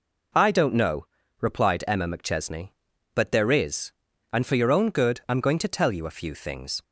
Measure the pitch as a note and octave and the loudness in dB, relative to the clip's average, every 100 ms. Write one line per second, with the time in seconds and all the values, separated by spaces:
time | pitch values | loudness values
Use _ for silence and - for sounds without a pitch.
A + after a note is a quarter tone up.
0 | _ _ _ D#3+ G#3 F#3 C#3+ A#2 G2 D2 | _ _ _ 2 4 4 2 2 0 -2
1 | - _ _ _ A#2 - G#2 F2 - G2+ | -8 _ _ _ -4 2 2 2 0 0
2 | F2 E2+ - D#2+ - D#2+ F#2 _ _ _ | -2 -4 -4 -4 -4 -10 -12 _ _ _
3 | _ - A2 A#2 G#2+ C#3+ D#2 - - _ | _ -4 0 2 2 2 0 -6 -12 _
4 | _ _ _ A#2 B2+ B2+ A#2+ D#3+ A3 D#3+ | _ _ _ -4 0 2 4 2 2 2
5 | A#2+ B2 - B2+ C3 D#3+ G3+ - D#3 F2+ | 0 0 -2 -2 0 0 -4 0 0 0
6 | D#2 - E2 C#2+ - C2+ C2+ - _ | -8 -8 -10 -8 -10 -10 -10 -12 _